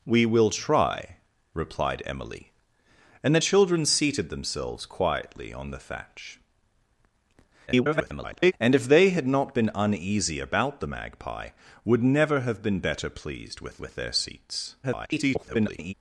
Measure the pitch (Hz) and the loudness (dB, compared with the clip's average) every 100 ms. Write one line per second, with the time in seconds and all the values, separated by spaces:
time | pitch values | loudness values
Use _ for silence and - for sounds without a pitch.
0 | - 117 117 113 110 - - 151 69 50 | 4 4 6 6 4 2 0 2 2 -2
1 | - - _ _ _ 80 78 - 69 64 | -10 -20 _ _ _ -8 -6 -4 -4 -4
2 | - 67 57 50 - _ _ _ _ _ | -8 -10 -10 -14 -18 _ _ _ _ _
3 | _ _ 127 160 - 196 190 175 143 - | _ _ 2 2 4 4 6 2 2 0
4 | 147 135 78 71 67 71 64 60 - - | 0 -2 -6 -6 -6 -6 -6 -8 -14 -2
5 | 87 69 - - 57 60 69 67 - 60 | 0 0 -6 -14 -14 -12 -12 -12 -12 -12
6 | - - - - _ _ _ _ _ _ | -12 -18 -20 -20 _ _ _ _ _ _
7 | _ _ _ _ _ _ - 127 127 151 | _ _ _ _ _ _ 0 2 2 0
8 | - 69 - - 180 - 120 135 120 151 | -4 -10 -10 2 2 4 4 4 6 6
9 | 196 180 127 139 131 127 110 - 104 98 | 6 4 0 0 0 0 0 2 0 0
10 | 90 104 82 71 67 92 135 143 73 62 | -2 -2 -2 -4 -2 -2 -2 -4 -8 -8
11 | 57 - 64 55 55 _ - - 98 120 | -12 -12 -12 -10 -12 _ -20 -8 0 4
12 | 127 143 151 147 123 98 107 95 82 73 | 4 4 4 2 -2 -4 -2 0 -2 -4
13 | 76 - 78 65 52 - 62 - 65 - | -6 -8 -12 -12 -12 -14 -14 -12 -12 -8
14 | 60 - - - _ - - - 131 110 | -6 -4 -6 -12 _ -10 -10 -10 -8 -6
15 | 110 151 139 131 - 226 208 - 180 202 | -6 -2 0 -2 -4 -2 -2 -4 -12 -12